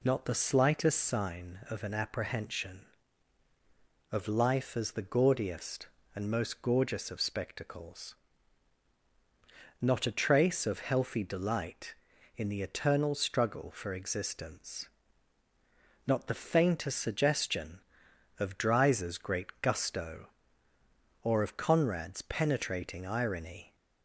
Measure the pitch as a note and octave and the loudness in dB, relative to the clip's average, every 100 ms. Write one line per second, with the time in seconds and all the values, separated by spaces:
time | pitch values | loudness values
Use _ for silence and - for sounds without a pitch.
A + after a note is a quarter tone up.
0 | B2+ C3 - A#2 - C3 C3+ D3+ D#3+ - | 0 0 -2 -2 4 6 6 6 2 2
1 | - A2+ F#2+ E2+ F2+ F#2 - A2 G#2 G#2+ | -2 0 -2 -4 -10 -12 -10 -6 -4 -2
2 | G#2+ - G#2+ A2+ G#2+ - F#2+ F#2+ - _ | -2 -4 -2 -4 -4 -6 -8 -12 -20 _
3 | _ _ _ _ _ _ _ _ _ _ | _ _ _ _ _ _ _ _ _ _
4 | _ G#2+ G#2 A2 A#2+ C3 - A#2 A2 - | _ -4 -2 2 2 2 -2 -6 -4 -6
5 | G2 B2 C3 B2+ G2 E2 - - - _ | -2 4 4 4 0 -6 -10 -14 -16 _
6 | _ G2+ G#2 A2+ A2+ - B2 B2+ C3 G#2 | _ -6 -2 0 -2 -2 2 2 2 -2
7 | - F2 - - F2+ - - F2 E2 - | -6 -6 -4 -4 -6 -10 -12 -12 -14 -14
8 | - - _ _ _ _ _ _ _ _ | -18 -18 _ _ _ _ _ _ _ _
9 | _ _ _ _ _ - - _ A#2+ B2 | _ _ _ _ _ -20 -20 _ 0 2
10 | A#2+ - - C#3+ F3+ - - F#2+ - C3 | 0 -2 4 6 6 2 -2 -4 0 0
11 | B2+ A2+ F#2 F#2+ G2 A2+ F2+ - - - | 2 -2 -4 -2 0 0 -2 -10 -18 -18
12 | _ _ - - G#2 G2+ F#2+ - D3 C#3+ | _ _ -18 -6 -4 -2 -4 0 2 2
13 | D3 C#3+ - - A#2 - D#2+ - G#2 F#2+ | 2 -2 0 2 2 0 -12 -8 -6 -6
14 | F#2+ G#2+ G2 - D#2+ D#2 - - - _ | -4 -4 -4 -6 -10 -12 -14 -12 -12 _
15 | _ _ _ _ _ _ _ _ _ _ | _ _ _ _ _ _ _ _ _ _
16 | - C3 - A#2+ - E3 F3 E3 C#3+ - | 0 0 0 -8 2 4 4 2 -2 -2
17 | - G#2 C#3+ D3 - - D#2 F2 _ _ | -4 2 2 2 -2 -4 -4 -14 _ _
18 | - _ _ - G2 F#2+ A2 A#2+ C#3+ A2+ | -20 _ _ -4 -4 0 2 6 6 4
19 | F2 F2 - F#2 F#2+ _ B2+ A2 - - | -2 -6 -4 -4 -4 _ 0 0 -2 -4
20 | E2 D#2+ - _ _ _ _ _ _ _ | -6 -10 -16 _ _ _ _ _ _ _
21 | _ _ A#2 A2 G#2 - - E3 C3+ F2 | _ _ 2 2 2 -2 2 4 4 -2
22 | E2 - - - D#3 C3 - F2+ F2 E2+ | -6 -10 -8 -2 0 0 -2 -4 -4 -8
23 | F#2 A2+ A#2+ F2 E2 F2 - _ _ _ | -4 -2 -2 -2 -8 -14 -18 _ _ _